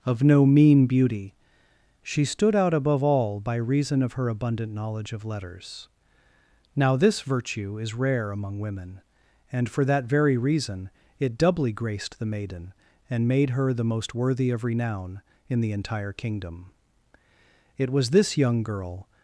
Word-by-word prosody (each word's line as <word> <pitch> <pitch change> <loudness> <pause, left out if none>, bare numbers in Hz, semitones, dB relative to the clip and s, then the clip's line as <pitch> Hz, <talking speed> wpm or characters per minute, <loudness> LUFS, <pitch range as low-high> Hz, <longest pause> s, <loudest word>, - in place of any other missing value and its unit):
Of 125 0 -1
no 145 -1 +8
mean 145 -1 +8
beauty, 120 -7 0 0.7
she 150 - -1
stood 210 +9 +2
out 185 -4 +3
above 145 -2 +1
all 120 -8 +1
by 120 +2 -4
reason 135 +3 0
of 125 -2 -2
her 125 -2 -2
abundant 115 0 -5
knowledge 110 0 -7
of 110 -1 -10
letters. 95 -4 -11 0.8
Now 135 -2 +3
this 210 +9 +4
virtue 115 -6 -5
is 110 0 -7
rare 125 -4 -1
among 100 0 -8
women, 95 -3 -10 0.5
and 125 -1 -2
for 140 +6 -1
that 140 -2 +1
very 145 0 +3
reason 115 -9 -2 0.3
it 130 -5 -2
doubly 160 -9 +2
graced 105 -2 -7
the 115 - -7
maiden, 95 -4 -8 0.4
and 120 -1 -1
made 135 +1 +2
her 130 0 0
the 120 -1 -3
most 115 0 -3
worthy 130 +1 0
of 120 0 -4
renown 110 -6 -4 0.3
in 125 -2 0
the 110 -2 -2
entire 100 0 -6
kingdom. 95 -5 -9 1.1
It 135 -1 -1
was 135 -1 0
this 200 -4 +4
young 120 -5 +2
girl 95 -1 -9
120 Hz, 160 wpm, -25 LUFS, 105-135 Hz, 1.1 s, no